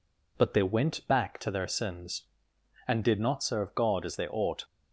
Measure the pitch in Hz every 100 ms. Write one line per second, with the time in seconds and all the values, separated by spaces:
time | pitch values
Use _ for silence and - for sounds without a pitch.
0 | _ _ _ _ 120 107 95 110 156 -
1 | - 135 104 - - 98 90 - 107 87
2 | 87 - _ _ _ _ _ - - 113
3 | 107 104 113 143 - 110 95 - 113 95
4 | 85 - 87 - 95 80 - _ _